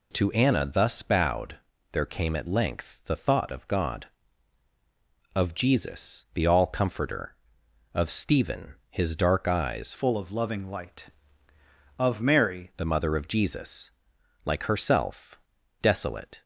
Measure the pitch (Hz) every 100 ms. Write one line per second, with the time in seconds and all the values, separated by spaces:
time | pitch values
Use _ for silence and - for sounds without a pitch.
0 | _ - 101 110 135 92 71 95 113 -
1 | - 98 78 57 53 - _ _ _ -
2 | 73 - 82 78 65 101 90 58 - -
3 | - - - 135 - 69 - 98 76 58
4 | - _ _ _ _ _ _ _ _ _
5 | _ _ _ 95 90 82 127 127 - -
6 | - - - - 82 90 90 - 95 -
7 | - 50 50 _ _ _ _ _ _ -
8 | 85 - - 143 107 - 76 - _ -
9 | 82 78 90 92 - 87 67 55 57 -
10 | 131 110 90 107 113 107 95 95 87 -
11 | - _ _ _ _ _ _ _ _ -
12 | 127 107 120 151 107 90 90 - 82 80
13 | 80 78 73 110 101 - - - - _
14 | _ _ _ _ - 76 - 107 - 113
15 | 50 - - - _ _ _ _ 110 98
16 | 71 55 - -